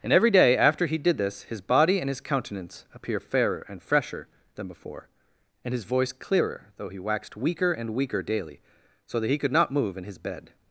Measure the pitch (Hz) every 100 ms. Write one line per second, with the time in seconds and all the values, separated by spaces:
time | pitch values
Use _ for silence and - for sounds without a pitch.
0 | 113 160 226 190 135 120 131 143 165 156
1 | 165 135 101 - - 110 - 127 160 196
2 | 139 139 - 139 - 98 85 - _ -
3 | - 104 - 131 113 87 - 98 - 147
4 | - 82 - _ _ - 95 87 - 73
5 | - _ _ _ _ _ 120 120 95 127
6 | 127 - - 190 101 71 - - 98 95
7 | 98 107 - - 139 165 180 160 113 113
8 | 135 101 82 110 80 71 _ _ _ _
9 | _ 117 110 147 135 147 170 139 107 90
10 | 95 85 101 85 82 _ _